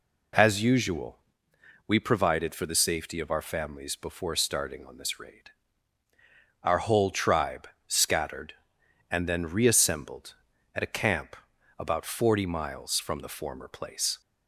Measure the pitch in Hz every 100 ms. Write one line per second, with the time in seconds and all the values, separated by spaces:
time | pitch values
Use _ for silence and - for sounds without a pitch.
0 | _ _ _ - 110 101 117 131 95 82
1 | 58 - _ _ _ _ - - - 107
2 | - 110 90 80 80 - 82 82 - 82
3 | - 85 76 78 - 85 73 71 69 -
4 | 80 - 90 76 - 73 67 67 64 65
5 | - - 58 - - _ _ _ _ _
6 | _ _ _ _ _ _ 87 87 107 107
7 | 98 - - 82 69 65 - _ _ -
8 | - 87 76 67 76 - _ _ _ _
9 | _ 87 87 87 82 92 120 110 - 78
10 | 65 64 - _ _ _ _ - - -
11 | 113 82 - - _ _ _ - - 80
12 | - - 117 104 95 82 73 65 64 -
13 | - 76 67 - 73 65 64 - - -
14 | - - _ _